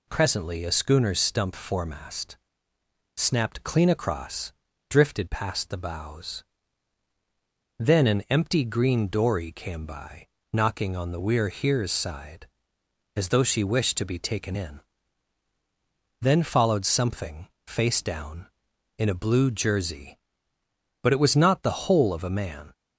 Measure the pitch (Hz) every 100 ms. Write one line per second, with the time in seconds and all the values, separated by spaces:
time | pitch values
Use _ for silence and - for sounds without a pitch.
0 | _ - 160 104 80 82 87 - - 135
1 | 113 90 - - 95 - - 92 85 71
2 | - - - - _ _ _ _ _ _
3 | _ - - 123 110 - - 160 175 160
4 | - 71 - - - _ _ _ _ 143
5 | 147 - 90 - 98 - - 95 87 80
6 | 76 78 - - _ _ _ _ _ _
7 | _ _ _ _ _ _ _ _ 117 165
8 | 123 104 - 139 170 170 120 117 131 123
9 | 101 107 120 98 82 - - 82 78 76
10 | - 80 - _ _ 113 110 - 98 90
11 | 87 87 95 120 101 - 139 135 92 -
12 | 92 71 73 80 - _ _ _ _ _
13 | _ - 92 123 127 - 98 123 - -
14 | 90 87 - 104 - 98 82 73 _ _
15 | _ _ _ _ _ _ _ _ _ _
16 | _ _ 127 160 160 135 113 104 95 -
17 | 120 - 80 76 87 _ - - 117 -
18 | - 80 76 80 - _ _ _ _ -
19 | 107 92 110 123 135 107 113 104 85 71
20 | 69 - _ _ _ _ _ _ _ _
21 | - 139 147 147 170 185 117 - - 185
22 | 110 85 90 95 95 73 73 _ _